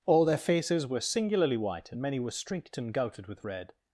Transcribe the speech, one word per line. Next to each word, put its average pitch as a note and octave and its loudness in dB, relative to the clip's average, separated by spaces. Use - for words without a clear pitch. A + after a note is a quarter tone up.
All D#3+ 8
their D#3 4
faces E3+ 0
were B2 -2
singularly G3 2
white F#2+ -4
and A#2+ -6
many C3+ -2
were A#2+ -2
streaked - -8
and A#2 -6
gouted G#2+ -4
with G#2 -12
red. F#2+ -8